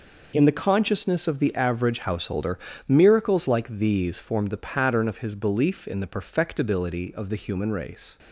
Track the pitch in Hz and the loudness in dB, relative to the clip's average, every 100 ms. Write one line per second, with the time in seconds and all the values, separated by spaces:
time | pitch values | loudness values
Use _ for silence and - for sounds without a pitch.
0 | - - - 151 147 147 - 202 208 208 | -20 -20 -4 4 4 4 2 2 2 -2
1 | - 180 - 143 143 - 127 117 120 117 | 0 0 -2 0 -2 0 0 2 0 0
2 | - 87 - 80 85 90 - - - 135 | -4 -4 -4 -4 -4 -6 -10 -14 2 6
3 | 190 220 220 185 - 117 113 104 107 98 | 8 6 2 0 2 0 0 -2 2 2
4 | 87 82 - 113 101 101 - 139 131 117 | 0 -4 -4 -2 -2 -6 -6 0 0 2
5 | 113 104 113 104 104 101 160 185 - 101 | -2 -4 -8 -4 -2 0 0 -2 -8 -6
6 | 92 98 - - 165 - 117 95 90 87 | -4 -8 -4 -2 -2 -2 0 0 0 -4
7 | 90 - 101 107 - 92 107 101 64 92 | -6 -8 -6 -6 -4 -4 -2 -4 -6 -12
8 | - - - | -16 -18 -20